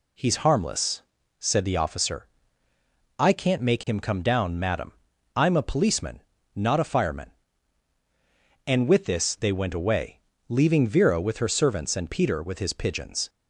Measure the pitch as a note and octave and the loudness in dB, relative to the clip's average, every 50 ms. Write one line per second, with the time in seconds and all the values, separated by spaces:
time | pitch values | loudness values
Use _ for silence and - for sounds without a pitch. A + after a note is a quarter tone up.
0 | _ _ _ _ - B2 - - - D#3 D3+ A#2 E2 C#2 G1+ - - - - - | _ _ _ _ -2 -2 -2 2 4 4 4 4 0 -4 -4 -4 -4 -4 -4 -6
1 | _ _ _ _ _ _ _ _ - - - G#2+ F#2 F#2+ F#2 E2+ D#2+ D#2 - - | _ _ _ _ _ _ _ _ -4 0 0 0 0 0 0 0 -2 -2 -2 -4
2 | - - D#2+ B1+ - _ _ _ _ _ _ _ _ _ _ _ _ _ _ _ | -4 -4 -4 -8 -10 _ _ _ _ _ _ _ _ _ _ _ _ _ _ _
3 | _ _ _ - C#3 F#3 G3 - - F3+ F#3+ - A#2+ A#2+ A#2+ A#2 - - A2 G2 | _ _ _ 2 2 2 2 2 0 -2 0 0 2 0 0 0 0 -4 -4 -2
4 | - - G2+ F#2 F2 A#2 B2 B2 G2+ F2 E2+ F2 F#2 F#2 F2+ E2 - - _ _ | -2 -2 -2 0 2 2 2 2 0 0 -2 -2 0 -2 -2 -2 -6 -12 _ _
5 | _ _ _ _ _ _ _ B2+ C#3+ F3+ F3+ D#3 - - - C3+ F#3 A3 - - | _ _ _ _ _ _ _ 2 2 4 2 2 0 0 -2 0 0 0 0 -2
6 | - C2+ A#1 - _ _ _ _ _ _ _ G2+ G2+ A2+ C3+ D#3+ D#3 - - C3 | -6 -8 -10 -12 _ _ _ _ _ _ _ -2 0 0 2 0 0 0 0 0
7 | G#2 E2 C#2+ C#2+ - - _ _ _ _ _ _ _ _ _ _ _ _ _ _ | 0 0 -4 -8 -12 -16 _ _ _ _ _ _ _ _ _ _ _ _ _ _
8 | _ _ _ _ _ _ _ _ _ _ _ _ _ C#3+ C3 B2+ B2 B2+ F#3 G3 | _ _ _ _ _ _ _ _ _ _ _ _ _ 0 2 2 4 4 4 2
9 | G3 - F2+ E2+ - - - _ A2 G#2 G2 F#2 F#2+ F#2 E2+ E2+ E2+ G#2 A2 F2 | 4 -2 -2 -2 -2 -4 -4 _ -2 -2 0 0 -2 -2 -2 -2 0 0 0 0
10 | C2 - - _ _ _ _ _ _ _ A#2+ B2+ D3 E3 E3 D#3 B2+ A2 G2+ E3+ | -2 -6 -12 _ _ _ _ _ _ _ 0 2 4 4 4 4 2 4 4 4
11 | G3+ C#3+ F2 E2+ F2 A2 A2 - A#2+ G#2+ - - D#3 C#3 G#2 E2+ D#2 - - F#2+ | 4 4 4 2 0 -2 -2 -2 -2 -2 0 2 2 2 2 -2 -6 -4 -4 -4
12 | E2+ D#2+ - - F3+ C3+ F2 D2+ D#2+ F2+ F#2 - G2 E2+ - - - G2 D#2 D#2+ | -6 -6 -2 -2 0 0 0 -4 -4 -8 -6 -4 -4 -6 -4 -4 -4 -4 -4 -6
13 | C2 G1+ - - - - _ _ _ | -12 -10 -8 -8 -8 -8 _ _ _